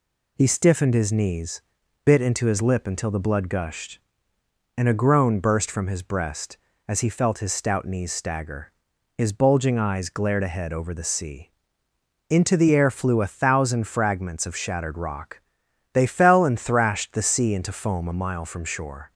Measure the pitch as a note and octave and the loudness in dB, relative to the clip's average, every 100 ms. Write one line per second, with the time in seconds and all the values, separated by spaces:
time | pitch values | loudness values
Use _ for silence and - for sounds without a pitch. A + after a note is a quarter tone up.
0 | _ _ _ - C3 - F3 D#3+ C#3 A#2 | _ _ _ 0 2 4 4 4 2 2
1 | G#2 G#2+ G2+ E2+ E2 - _ _ _ _ | 2 0 0 -2 -8 -12 _ _ _ _
2 | - C#3+ B2 A#2 A#2+ G2+ A#2 B2 G2+ F#2+ | 4 4 4 0 0 2 2 0 -2 -4
3 | A2+ G2+ G#2 G#2 F#2 F#2+ E2 - - - | -2 -2 0 -2 -2 -4 -6 -10 -14 -18
4 | _ _ _ _ _ _ _ - A#2+ A2 | _ _ _ _ _ _ _ 0 0 2
5 | B2+ D3 B2+ G#2+ A2 G#2+ - G#2+ F#2+ F#2 | 4 4 4 2 2 0 0 -4 -4 -6
6 | F2 G2 D#2+ D#2 - - _ _ - G#2 | -4 -4 -4 -6 -14 -16 _ _ -6 -2
7 | A#2 - B2 G#2+ G2 - A2+ G2 - F#2 | -2 0 -2 -2 -6 -4 -2 -2 -2 -6
8 | F2 - F#2 D#2+ D#2 C#2+ - _ _ _ | -6 -6 -6 -8 -8 -14 -16 _ _ _
9 | _ - A2+ G2+ C3+ C#3 C3 A#2+ G#2 F#2+ | _ -4 -4 2 4 4 2 0 0 -2
10 | F2 - G#2 G2+ F#2+ F2+ E2+ D#2+ E2 E2 | -4 -4 -2 0 -2 -4 -6 -6 -6 -8
11 | D#2+ - D#2+ C#2 - _ _ _ _ _ | -6 -6 -8 -14 -18 _ _ _ _ _
12 | _ _ _ E3 F3 F3+ E3 D3 C#3+ - | _ _ _ 2 4 4 6 6 4 2
13 | B2+ A#2 G2 - C3+ C3+ C3 A#2+ A2 - | 0 2 0 0 2 4 2 0 -2 0
14 | G#2+ F#2+ F#2 E2 F2 - - F2 D#2+ D#2+ | 0 0 -6 -6 -8 -6 -6 -6 -6 -6
15 | E2 C#2+ - - _ _ _ _ _ B2+ | -8 -8 -14 -20 _ _ _ _ _ 0
16 | C3 - F3+ F#3 E3 A#2 - A#2+ A2+ G2+ | 0 4 6 6 4 0 0 2 2 0
17 | - A2 - - A#2 G2 F2+ - A2+ F2+ | -6 -4 -2 0 0 0 -4 -6 -4 -4
18 | E2+ F2 F#2 F2 E2 F2+ E2 - D2+ C#2 | -4 -4 -4 -6 -8 -10 -8 -10 -10 -14
19 | D2+ | -16